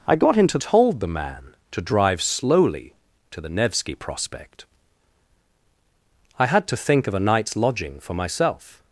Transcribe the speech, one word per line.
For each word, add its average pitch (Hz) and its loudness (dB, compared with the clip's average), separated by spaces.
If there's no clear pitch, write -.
I 160 4
got 226 4
into 190 4
told 214 2
the 90 -2
man 71 -8
to 104 -6
drive 95 2
slowly 123 0
to - -12
the 78 -12
Nevsky 95 -2
Prospect. - -12
I 127 2
had 180 2
to 120 -2
think 143 2
of 98 -4
a 98 0
night's 110 0
lodging 101 -2
for - -10
myself. 90 -4